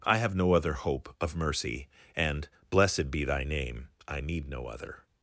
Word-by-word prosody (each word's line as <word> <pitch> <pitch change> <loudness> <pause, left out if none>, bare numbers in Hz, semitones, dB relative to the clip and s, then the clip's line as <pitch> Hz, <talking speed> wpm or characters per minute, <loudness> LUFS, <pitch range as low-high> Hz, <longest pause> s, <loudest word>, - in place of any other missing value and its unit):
I 110 0 +6
have 110 -3 +1
no 90 -1 +5
other 80 -3 +4
hope 65 -2 -4
of 85 -2 -1
mercy, 75 -4 -1 0.3
and, 75 -3 0 0.2
blessed 95 -7 +5
be 75 -2 0
Thy 70 -2 0
name, 65 -4 -4 0.2
I 70 - -4
need 75 0 -4
no 60 -3 -8
other. - - -11
75 Hz, 185 wpm, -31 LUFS, 70-85 Hz, 0.3 s, I